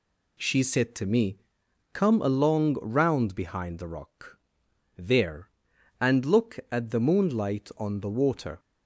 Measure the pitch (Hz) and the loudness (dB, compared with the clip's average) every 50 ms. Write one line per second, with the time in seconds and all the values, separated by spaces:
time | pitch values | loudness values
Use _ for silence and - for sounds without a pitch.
0 | _ _ _ _ _ _ _ _ - - - 135 127 - - 135 117 - - - | _ _ _ _ _ _ _ _ -6 0 0 0 0 2 0 0 0 -2 -4 -6
1 | 107 95 110 123 110 95 98 _ _ _ _ _ _ _ _ _ _ _ _ - | -2 0 2 2 2 0 -2 _ _ _ _ _ _ _ _ _ _ _ _ 0
2 | 196 214 226 214 - 135 135 131 143 156 156 156 156 151 135 - - 110 113 143 | 2 4 4 4 4 2 2 2 2 2 2 2 2 2 0 -2 -4 -2 0 2
3 | 160 170 156 135 117 101 90 - 92 - - 95 90 87 85 82 87 82 82 76 | 2 2 2 2 0 -2 -2 -6 -8 -6 -6 -8 -6 -6 -8 -10 -10 -10 -10 -12
4 | - _ _ _ - - - _ _ _ _ _ _ _ _ _ _ _ _ - | -12 _ _ _ -20 -20 -20 _ _ _ _ _ _ _ _ _ _ _ _ -14
5 | 87 95 127 127 101 82 76 80 - _ _ _ _ _ _ _ _ _ _ _ | -2 2 2 2 2 0 -4 -12 -18 _ _ _ _ _ _ _ _ _ _ _
6 | 120 127 135 131 123 139 185 226 226 - - - - _ 120 120 120 113 127 117 | 2 2 2 2 2 4 4 4 2 0 -14 -16 -10 _ -6 -4 -4 -2 -2 0
7 | 117 143 175 202 196 175 127 110 101 101 104 104 _ - - - 107 104 101 101 | 2 4 4 4 2 0 0 -2 -2 -2 -4 -6 _ -14 -10 -8 -6 -4 -4 -4
8 | 98 101 104 123 139 135 - - - 82 76 - _ _ _ _ _ | -6 -4 -2 0 0 0 0 -2 -8 -12 -12 -12 _ _ _ _ _